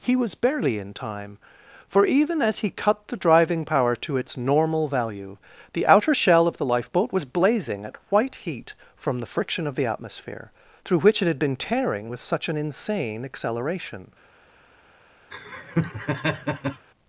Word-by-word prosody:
He 250 - +2
was 245 -4 -1
barely 170 - 0
in 100 0 -11
time; 100 -1 -9 0.5
for 200 +1 +4
even 300 +3 +2
as 220 -3 +2
he 210 - -2
cut 210 0 -1
the 245 - -5
driving 165 -2 +4
power 120 -4 +2
to 135 +4 -3
its 130 - -5
normal 155 +5 +2
value 105 -8 -4 0.4
the - - -1
outer 250 +10 +7
shell 170 -8 +6
of - - -2
the - - -2
lifeboat 125 - 0
was 190 -4 0
blazing 175 - 0
at 105 - -11
white 215 +6 +2
heat - - -9 0.2
from - - -3
the - - -6
friction - - -3
of - - -4
the - - 0
atmosphere - - -8 0.3
through 175 -3 +2
which 210 +1 +5
it - - +2
had 165 - +1
been 140 -4 0
tearing 130 - -2
with 125 0 -9
such 165 0 -2
an 155 - -2
insane 150 - -3
acceleration! 125 - -6
160 Hz, 160 wpm, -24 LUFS, -, 0.5 s, outer